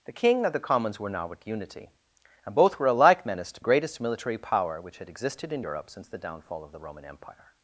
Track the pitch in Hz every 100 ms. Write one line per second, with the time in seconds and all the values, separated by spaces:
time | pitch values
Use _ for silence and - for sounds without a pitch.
0 | - - 240 254 214 143 - 127 113 101
1 | 101 95 85 87 104 110 95 - - _
2 | _ _ _ _ - 110 190 - 135 120
3 | 156 180 113 92 87 - 113 135 160 -
4 | 117 117 127 113 - 107 87 80 90 -
5 | 90 80 127 - 160 147 82 76 - -
6 | - 90 85 80 _ 82 76 78 78 73
7 | 71 71 - - - _